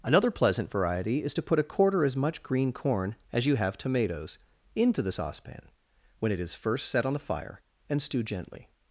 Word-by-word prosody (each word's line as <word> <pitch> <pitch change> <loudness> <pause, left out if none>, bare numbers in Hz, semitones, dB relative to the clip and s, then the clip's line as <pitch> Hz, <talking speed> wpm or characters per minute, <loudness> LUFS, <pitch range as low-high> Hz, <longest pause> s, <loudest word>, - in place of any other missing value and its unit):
Another - - +6
pleasant - - +2
variety 95 - 0
is 145 - -2
to - - -1
put 165 -2 +2
a - - +4
quarter 195 0 +3
as 135 -1 +2
much 150 +4 -1
green 130 -1 +1
corn 115 -6 -1 0.2
as 120 +3 +1
you 145 -1 +5
have 95 -4 0
tomatoes 110 - -2 0.4
into 235 -1 +3
the 95 - -2
saucepan 90 - -7 0.5
when 110 -1 +1
it 95 - -1
is 90 -1 -3
first 115 +5 -1
set 120 -2 +2
on 135 - +1
the 145 - -1
fire, - - -7 0.3
and 145 0 +1
stew 130 -3 -1
gently. 105 -5 -8
130 Hz, 200 wpm, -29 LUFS, 100-145 Hz, 0.5 s, Another